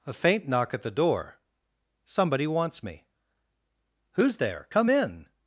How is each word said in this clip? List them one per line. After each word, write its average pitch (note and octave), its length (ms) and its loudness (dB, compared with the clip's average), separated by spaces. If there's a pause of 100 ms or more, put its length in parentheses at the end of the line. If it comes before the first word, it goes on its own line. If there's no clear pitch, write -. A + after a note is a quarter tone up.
A B2+ 60 -8
faint F#3+ 340 0
knock B2 260 2
at B2+ 80 -6
the A#2 100 -6
door. A2 480 0 (640)
Somebody D3+ 420 0
wants D#3+ 340 -2
me. F2 240 -12 (1080)
"Who's A#3+ 240 2
there? F2+ 320 -4
Come A3+ 220 2
in!" A2 380 0 (200)